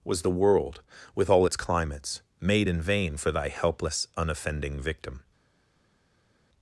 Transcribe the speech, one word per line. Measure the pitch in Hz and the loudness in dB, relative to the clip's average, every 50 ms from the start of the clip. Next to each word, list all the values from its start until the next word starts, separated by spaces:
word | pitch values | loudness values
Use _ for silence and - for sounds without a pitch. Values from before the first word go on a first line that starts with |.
| _ | _
Was | - 101 85 - | -2 -4 0 2
the | 98 | 0
world, | 90 90 98 101 101 85 69 67 67 - _ _ - - - - _ | 2 4 6 6 6 6 2 0 -8 -14 _ _ -20 -20 -20 -10 _
with | - 98 95 | -2 2 6
all | 98 90 92 | 6 6 6
its | 87 - | 4 2
climates, | - - - 87 85 82 76 73 71 - - - - _ _ _ _ | -2 -2 0 0 0 0 -2 -6 -10 -10 -10 -12 -12 _ _ _ _
made | 80 92 104 107 104 | 0 2 2 2 2
in | 95 87 82 | 2 0 -2
vain | 78 92 101 104 95 80 73 | 0 0 0 0 -2 -4 -6
for | 71 - 80 | -2 -4 -2
thy | 76 80 73 | -2 -2 -4
helpless | 73 - - - 85 82 - 82 80 - - - _ _ | -4 -4 0 -2 -2 0 -2 -6 -4 -4 -6 -8 _ _
unoffending | - 82 78 76 - - 78 76 76 73 73 71 69 | -4 -2 -2 -4 -4 -6 -6 -6 -4 -6 -6 -6 -4
victim? | 67 80 76 _ - - 67 67 _ _ _ _ _ _ _ _ _ _ _ _ _ _ _ _ _ _ _ _ _ _ _ _ _ _ _ _ | -6 -6 -6 _ -10 -14 -14 -14 _ _ _ _ _ _ _ _ _ _ _ _ _ _ _ _ _ _ _ _ _ _ _ _ _ _ _ _